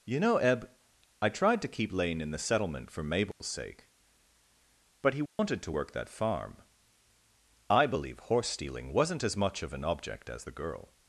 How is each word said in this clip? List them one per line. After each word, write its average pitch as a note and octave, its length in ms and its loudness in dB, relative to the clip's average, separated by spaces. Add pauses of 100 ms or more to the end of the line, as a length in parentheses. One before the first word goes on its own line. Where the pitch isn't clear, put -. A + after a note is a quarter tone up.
"You B2+ 160 -2
know, A3 180 6
Eb, B2 320 4 (520)
I G#2+ 80 4
tried G3+ 320 2
to - 60 -4
keep G#2+ 260 -2
Lane E2+ 300 0
in D2+ 100 -4
the D#2 80 -4
settlement F2+ 500 0
for - 140 -8
Mabel's F2 460 -2
sake. - 400 -10 (1120)
But C3 120 4
he D3 80 -4
wanted D3 400 -2
to E2 100 -6
work D2+ 220 -4
that A#1 180 -6
farm. C#2+ 460 -4 (1120)
I C3 180 6
believe D2 340 -2
horse A#2+ 280 0
stealing C2 440 -8
wasn't D3+ 320 2
as G2+ 120 -2
much G2 260 0
of C#2+ 100 -8
an C2+ 120 -6
object D2+ 440 -4
as A#1+ 160 -10
the - 80 -12
girl. C2+ 400 -10 (180)